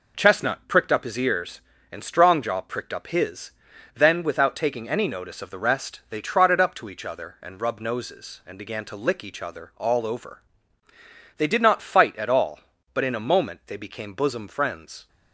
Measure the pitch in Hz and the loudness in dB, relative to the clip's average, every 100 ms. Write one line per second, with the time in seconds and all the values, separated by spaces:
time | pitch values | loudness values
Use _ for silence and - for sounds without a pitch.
0 | _ - 202 - 131 92 - 185 - 127 | _ 4 4 4 -2 -6 2 2 4 0
1 | 120 107 131 92 87 - _ _ _ 101 | 0 -2 0 -2 -4 -16 _ _ _ -14
2 | - - 175 165 110 92 - 120 - 95 | -4 6 6 6 0 -6 -6 -10 -8 -10
3 | - 170 107 90 - _ _ - - - | -4 -2 -2 -4 -16 _ _ -20 -20 4
4 | 151 170 160 135 139 - 156 123 110 160 | 4 4 0 2 2 2 -2 -2 -4 -2
5 | 196 95 90 - 92 95 110 135 - - | -2 -4 -8 -10 -12 -2 0 0 -4 -16
6 | _ 110 - 190 180 180 180 - 110 90 | _ -10 0 4 6 6 2 -2 -12 -10
7 | 92 85 85 - 90 95 117 107 113 123 | -10 -8 -12 -14 -16 -4 -4 -2 -4 -4
8 | 113 55 - - - 92 104 110 107 101 | -6 -14 -18 -18 -18 -14 -8 -8 -8 -10
9 | 110 - 101 - 87 85 82 _ 110 120 | -8 -10 -14 -12 -12 -12 -18 _ -2 -2
10 | 110 120 - - _ _ _ _ _ - | -2 -8 -10 -20 _ _ _ _ _ -20
11 | - - - _ 151 220 226 - - 190 | -20 -20 -20 _ 0 4 4 2 2 4
12 | 131 110 107 127 85 73 _ _ _ - | 4 2 2 2 2 -4 _ _ _ -2
13 | 131 117 113 185 120 87 - 101 101 - | -2 -2 2 2 2 -8 -10 -10 -8 -10
14 | 104 95 143 120 101 - 139 82 78 - | -10 -2 -2 -2 -10 -2 -2 -2 -14 -18
15 | - _ _ | -20 _ _